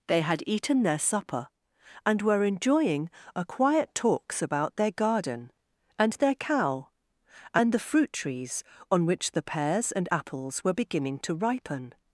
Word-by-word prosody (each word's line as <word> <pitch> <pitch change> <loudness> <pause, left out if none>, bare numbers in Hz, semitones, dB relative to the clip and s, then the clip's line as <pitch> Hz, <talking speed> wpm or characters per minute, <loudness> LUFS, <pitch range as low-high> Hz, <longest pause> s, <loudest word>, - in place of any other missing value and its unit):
They 165 - +4
had 165 0 0
eaten 245 +5 +2
their 155 -5 +2
supper 205 +5 0 0.6
and 215 0 +3
were 210 -1 +3
enjoying 200 - +2 0.3
a 180 - -3
quiet 285 - +2
talks 230 -6 0
about 150 -1 -1
their 215 +1 +1
garden, 180 - -1 0.5
and 215 0 +4
their 275 -1 +3
cow, 245 - -1 0.6
and 235 0 +5
the 240 - +2
fruit 300 +5 +2
trees 130 -3 -5 0.3
on 180 -3 +4
which 180 +2 +1
the 165 - -2
pears 160 +10 0
and 190 -3 -2
apples 135 -5 -3
were 185 - +2
beginning 150 - -3
to 170 - -3
ripen. 160 - -3
185 Hz, 155 wpm, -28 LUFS, 150-230 Hz, 0.6 s, and